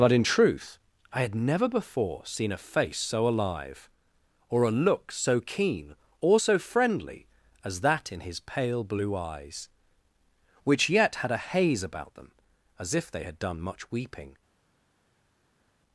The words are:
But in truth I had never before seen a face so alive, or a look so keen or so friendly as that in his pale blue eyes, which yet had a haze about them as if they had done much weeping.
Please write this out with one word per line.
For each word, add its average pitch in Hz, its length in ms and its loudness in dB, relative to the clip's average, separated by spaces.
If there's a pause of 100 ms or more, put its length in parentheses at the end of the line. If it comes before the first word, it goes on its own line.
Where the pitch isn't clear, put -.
But 120 100 8
in 120 120 6
truth 113 580 2 (340)
I 131 100 -2
had 107 120 -2
never 147 320 2
before 127 580 -2
seen 107 280 -4
a 90 40 -4
face - 440 -2
so 117 260 0
alive, 90 640 -2 (580)
or 120 140 4
a 113 80 4
look 156 400 2
so 123 300 0
keen 98 560 -4 (240)
or 196 180 6
so 214 220 4
friendly 165 720 -2 (360)
as 92 160 -6
that 147 320 0
in 90 80 -10
his 85 200 -10
pale 120 440 -4
blue 101 320 -2
eyes, 80 540 -10 (920)
which 143 260 2
yet 208 340 4
had - 80 -2
a 113 60 0
haze 165 440 0
about 82 320 -10
them 65 180 -20 (460)
as 92 160 -6
if 165 160 -2
they 80 140 -6
had 78 160 -12
done 85 220 -4
much - 280 -8
weeping. 73 460 -8 (1600)